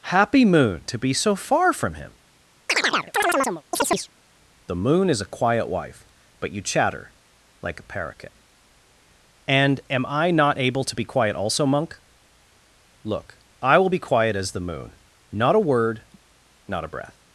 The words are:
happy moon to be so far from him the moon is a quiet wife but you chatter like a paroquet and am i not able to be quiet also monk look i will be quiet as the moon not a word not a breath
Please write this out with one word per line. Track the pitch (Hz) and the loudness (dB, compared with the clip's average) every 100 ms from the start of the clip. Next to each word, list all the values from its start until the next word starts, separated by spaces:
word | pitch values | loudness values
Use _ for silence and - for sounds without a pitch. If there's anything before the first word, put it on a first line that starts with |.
happy | - 180 208 277 | 2 2 4 4
moon | 226 165 120 80 | 6 6 4 0
to | - 117 | -8 -4
be | 131 | -2
so | 131 214 | 0 0
far | 196 - 294 359 | -2 0 2 2
from | 285 98 | 0 -4
him | 76 - - _ _ _ _ - - - 311 285 427 392 330 254 165 - - - 320 - _ _ _ _ _ - | -6 -16 -18 _ _ _ _ -4 -2 0 -2 -2 0 2 2 0 -2 -6 -4 0 -2 -4 _ _ _ _ _ -6
the | 87 | -2
moon | 110 170 190 | 2 2 2
is | 120 | 0
a | |
quiet | 95 - 120 117 73 | -2 -2 0 0 -2
wife | 90 67 - - _ _ _ | -6 -8 -16 -20 _ _ _
but | 95 | -8
you | 101 | -6
chatter | - 165 107 73 - _ _ _ _ _ | -4 0 0 -2 -16 _ _ _ _ _
like | - 82 | -10 -10
a | |
paroquet | - 101 80 - - _ _ _ _ _ _ _ _ _ _ _ - | -12 -10 -10 -12 -20 _ _ _ _ _ _ _ _ _ _ _ 0
and | 135 139 139 _ | 2 2 0 _
am | 131 127 | -4 -2
i | 147 175 | -2 2
not | 165 147 139 | 4 2 2
able | 127 127 | -2 -2
to | 131 | -6
be | - | -6
quiet | 117 135 107 | -4 0 0
also | - 104 - 143 | -2 -4 0 0
monk | 143 165 - _ _ _ _ _ _ _ _ _ _ | 0 -2 -12 _ _ _ _ _ _ _ _ _ _
look | 110 104 - - _ _ | -8 -8 -8 -20 _ _
i | 131 160 | 4 6
will | 190 | 4
be | 180 | 0
quiet | - 123 113 101 | 0 2 2 0
as | 92 | -6
the | 98 | -6
moon | 87 73 60 - _ _ _ | -6 -8 -12 -18 _ _ _
not | 101 127 | 0 2
a | 214 | 4
word | 175 123 113 110 - - _ _ _ _ - | 2 2 0 -4 -14 -20 _ _ _ _ -8
not | 90 | -8
a | 78 | -6
breath | 65 - _ _ | -10 -14 _ _